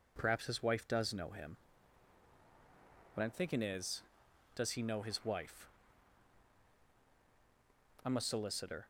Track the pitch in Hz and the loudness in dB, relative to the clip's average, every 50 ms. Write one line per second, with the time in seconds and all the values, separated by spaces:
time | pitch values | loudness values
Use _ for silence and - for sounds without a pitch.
0 | _ _ _ - - 113 113 - - - 117 - - 113 117 113 - - 120 113 | _ _ _ 0 2 2 2 2 0 -4 -4 2 4 4 4 4 2 2 2 2
1 | 110 104 110 98 85 71 101 98 76 76 87 - - - - - - - - - | 2 2 -2 -2 -6 -6 -6 -8 -10 -10 -12 -14 -16 -20 -20 -20 -20 -20 -20 -20
2 | - - - - - - - - - - - - - - - - - - - - | -20 -20 -20 -20 -20 -20 -20 -20 -20 -20 -20 -20 -20 -20 -20 -20 -20 -20 -20 -20
3 | - - - 104 107 117 - - 180 160 170 123 110 101 95 95 92 - - - | -20 -8 0 0 0 0 2 -2 0 2 2 2 2 2 0 -2 -2 -4 -4 -4
4 | - - - - - - - - - - - - 120 - - 123 117 113 110 107 | -8 -16 -20 -20 -20 -20 -20 -20 -20 -10 -4 -2 -2 0 0 0 0 0 0 0
5 | 104 113 104 - - 110 104 87 78 - - - - - - - - - - - | 0 -2 -4 -2 0 0 0 0 -2 -6 -12 -18 -18 -20 -20 -20 -20 -20 -20 -20
6 | - - - - - - - - - _ - - - - - _ - _ _ - | -20 -20 -20 -20 -20 -20 -20 -20 -20 _ -20 -20 -20 -20 -20 _ -20 _ _ -20
7 | _ _ - _ _ _ _ _ - - _ _ _ _ - _ _ - - - | _ _ -20 _ _ _ _ _ -20 -20 _ _ _ _ -20 _ _ -20 -20 -4
8 | - 131 131 120 - - - 110 104 98 - - - 92 82 82 - | 0 2 2 2 2 2 0 0 0 0 -2 -4 -4 -4 -6 -8 -6